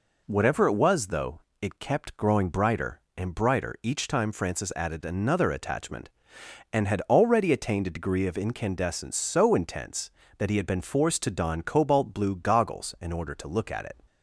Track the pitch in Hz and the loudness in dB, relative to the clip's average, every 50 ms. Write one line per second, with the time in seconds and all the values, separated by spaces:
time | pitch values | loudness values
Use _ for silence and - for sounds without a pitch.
0 | _ _ _ _ _ - 104 104 101 123 151 - 208 143 104 101 131 175 196 156 | _ _ _ _ _ 0 2 4 4 4 4 4 4 4 4 4 4 4 4 2
1 | 104 90 82 73 67 64 - - _ _ _ _ - 98 - _ - - 135 151 | 0 -2 -2 -2 -2 -4 -6 -12 _ _ _ _ -8 -8 -8 _ -4 -4 -4 -4
2 | - - - - 107 104 107 104 95 87 76 95 101 113 117 80 65 60 - _ | -4 -10 -8 0 2 4 4 4 4 2 2 2 2 2 2 0 -2 -6 -6 _
3 | _ _ _ - 92 92 80 98 107 120 135 107 - 58 - _ - 110 143 - | _ _ _ -8 -6 -6 -2 0 2 2 2 2 0 -4 -10 _ -4 -4 -2 -2
4 | - - - 127 110 107 107 - 104 90 87 - 101 90 - - 85 82 80 78 | -4 -2 0 0 0 0 -2 -2 -2 -2 -2 -4 -6 -6 -4 -4 -4 -4 -4 -6
5 | 71 82 87 95 101 123 165 180 165 92 71 64 - - 62 58 - - - 57 | -6 -4 -2 -2 0 0 2 2 2 0 0 -4 -4 -6 -6 -6 -6 -10 -12 -12
6 | - - _ _ _ _ - - - - - - - _ - 110 104 95 107 90 | -12 -16 _ _ _ _ -20 -20 -20 -18 -20 -20 -14 _ -2 0 0 2 0 -2
7 | - - 117 156 226 233 233 220 196 175 139 - - - 107 101 98 92 78 85 | 2 4 6 6 6 6 4 2 4 2 0 0 0 -2 -2 0 -2 -4 -6 -4
8 | - 98 92 92 95 92 82 98 98 110 120 - - 98 92 85 92 87 82 - | -2 0 0 2 0 0 -2 -2 -2 -2 -4 -2 -4 -4 -2 -2 -2 -4 -4 -6
9 | - 67 - - - - - 160 202 240 208 113 85 - - 76 58 50 - - | -8 -6 -6 -4 -4 0 2 2 4 4 4 2 0 -2 -6 -10 -10 -8 -8 -10
10 | - - _ _ - _ - _ 107 95 104 101 90 - 98 92 - - - 139 | -10 -10 _ _ -20 _ -6 _ -2 0 0 0 0 0 -2 -4 -4 -2 0 2
11 | 151 170 - - - - 92 - 87 82 80 82 - - - 151 156 139 143 139 | 2 2 0 -2 -4 -4 -2 -2 -2 0 -2 -2 -4 2 2 2 4 6 4 2
12 | - 107 - 101 104 98 98 87 - 104 107 117 110 - - 50 - - - _ | 2 0 -2 -2 0 0 0 -2 2 4 4 4 4 2 -4 -8 -10 -12 -10 _
13 | 90 85 85 85 85 71 71 - - 71 82 110 107 - 69 52 - - - - | -8 -6 -4 -4 -4 -6 -8 -10 -10 -4 -4 -4 -2 -2 -8 -8 -8 -10 -14 -16
14 | _ _ _ _ | _ _ _ _